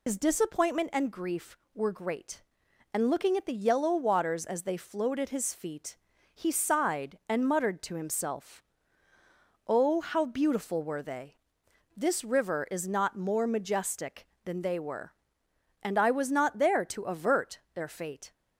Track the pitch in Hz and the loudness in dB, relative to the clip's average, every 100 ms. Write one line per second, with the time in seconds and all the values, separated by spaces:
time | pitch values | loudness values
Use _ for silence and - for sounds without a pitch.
0 | 254 196 302 302 440 - 339 311 330 269 | -4 0 2 2 0 2 2 2 -2 0
1 | 269 185 180 175 - - _ - 214 196 | -2 -2 -4 -4 -6 -20 _ -4 -2 -2
2 | 180 160 - - _ _ _ _ _ 214 | -4 -4 -8 -18 _ _ _ _ _ 2
3 | 233 330 381 381 359 226 208 254 311 339 | 2 4 2 2 0 0 2 4 2 2
4 | 240 185 165 165 160 180 180 185 - 202 | 4 2 2 -2 -4 -6 -4 -6 -6 -2
5 | 233 269 269 269 - - 175 151 - - | 0 0 -2 -2 -4 -6 -10 -10 -12 -16
6 | _ _ _ - 330 - - 302 247 147 | _ _ _ -4 -2 0 2 2 2 0
7 | 139 - - 226 254 302 233 180 - 170 | -6 -12 -2 0 2 2 2 -2 -8 -6
8 | 156 - 156 135 - - _ _ _ _ | -4 -4 -4 -4 -10 -20 _ _ _ _
9 | _ _ _ _ _ _ - 226 269 330 | _ _ _ _ _ _ 0 4 4 2
10 | - 330 294 240 302 233 - 170 151 147 | 0 -2 0 2 2 2 -2 -4 -2 -6
11 | 147 131 143 _ _ _ _ _ _ - | -6 -10 -10 _ _ _ _ _ _ -2
12 | 294 349 220 269 196 151 - 185 185 202 | -2 -2 0 0 2 -2 -2 -4 -2 0
13 | 196 202 185 214 233 226 185 196 190 - | 0 -2 -2 0 0 -2 0 -2 -2 -6
14 | 143 - _ _ - 180 180 175 151 139 | -10 -10 _ _ -8 -4 -2 -2 -4 -8
15 | - _ _ _ _ _ _ _ 202 202 | -12 _ _ _ _ _ _ _ -2 4
16 | 220 262 262 285 294 214 302 302 175 - | 4 4 2 2 2 4 4 4 0 -6
17 | 185 170 180 254 - - _ - 156 - | -6 -2 2 2 0 -14 _ -8 -8 -8
18 | 160 139 - _ _ | -10 -10 -18 _ _